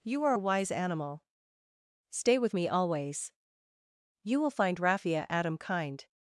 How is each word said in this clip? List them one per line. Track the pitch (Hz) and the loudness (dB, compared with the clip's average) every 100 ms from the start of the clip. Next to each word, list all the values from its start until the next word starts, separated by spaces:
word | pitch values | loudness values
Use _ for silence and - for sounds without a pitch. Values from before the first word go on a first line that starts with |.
"You | 220 277 | -4 0
are | 302 | 2
a | 233 | 2
wise | 190 190 196 | 2 0 0
animal. | - 180 165 143 151 _ _ _ _ _ _ _ _ _ | -2 -2 -2 -4 -8 _ _ _ _ _ _ _ _ _
Stay | - - 254 | 0 4 4
with | 233 | 2
me | 190 170 | 0 0
always. | 180 180 156 143 143 - _ _ _ _ _ _ _ _ _ | 2 2 0 -4 -8 -12 _ _ _ _ _ _ _ _ _
You | 208 269 | -2 0
will | 302 | 0
find | - 190 180 | 2 0 2
Raffia | 180 196 180 156 - | 2 2 0 -2 0
Adam | 170 170 160 | -2 0 -4
kind." | - 180 147 139 - _ | -4 -4 -4 -10 -16 _